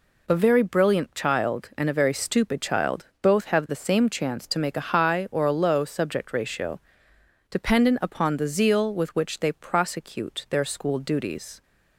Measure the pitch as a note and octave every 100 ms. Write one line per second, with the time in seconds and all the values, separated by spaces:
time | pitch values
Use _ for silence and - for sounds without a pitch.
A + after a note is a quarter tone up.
0 | _ _ - E3+ A3 A#3+ G#3 F#3 G3 G3
1 | C#3+ - D3 C3+ A2+ A2+ - - D3+ D3
2 | C#3 C3 - A#3+ A3 - - G2+ C#2+ C2
3 | - _ F#3+ G#3 - E3 D3+ C#3+ - G3
4 | A#3+ - C#3 A#2+ - D#3+ D3 D3 - F3
5 | E3 E3+ F#3+ D#3+ D3 D3 F3+ D3 D3 -
6 | D#3+ C3 - B2 A2+ - E2+ D#2+ _ _
7 | _ _ _ _ _ - - A#3 A#3+ B3+
8 | F3+ - D#3+ D3 D3 D3+ G#3+ G#3 G#3+ G3+
9 | E3 - D#3+ - D#3 - - F3 F3 -
10 | - - A2 - - C#3+ C#3+ - C#3+ C#3
11 | C#3 D3+ G2+ D#2 - - _ _ _